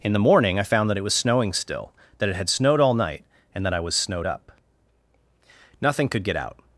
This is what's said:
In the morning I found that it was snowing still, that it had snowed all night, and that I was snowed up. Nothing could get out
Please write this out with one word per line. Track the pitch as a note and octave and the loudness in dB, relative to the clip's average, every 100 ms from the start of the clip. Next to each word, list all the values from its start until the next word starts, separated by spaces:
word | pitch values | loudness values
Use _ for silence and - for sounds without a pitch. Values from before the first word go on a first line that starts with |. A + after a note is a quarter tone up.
In | G#2 | 0
the | G#2 | 2
morning | A2+ F#3+ G#2 F#2+ | 6 6 4 0
I | |
found | G2+ A2+ G#2+ | 0 0 2
that | G2+ | -2
it | |
was | G2+ | -2
snowing | - B2 B2 G#2+ | -2 2 0 0
still, | - - C2+ G1+ _ - _ | -4 -6 -10 -10 _ -20 _
that | G2+ | -4
it | |
had | F2+ F#2 | -2 -4
snowed | - C3+ D3 | 0 2 4
all | C3+ | 4
night, | A#2 F2+ C#2 _ _ _ | 2 -2 -6 _ _ _
and | G2 | -6
that | F#2+ | -4
I | F2 | -2
was | E2+ | -4
snowed | - - F2+ | -4 -4 -4
up. | F2 - - _ | -4 -6 -12 _
Nothing | _ _ _ _ _ _ _ _ _ - - _ C#3 C#3+ C#3+ | _ _ _ _ _ _ _ _ _ -20 -20 _ -2 0 -2
could | A2+ | -2
get | G2 D#2+ | -2 -4
out | B1+ - _ | -6 -14 _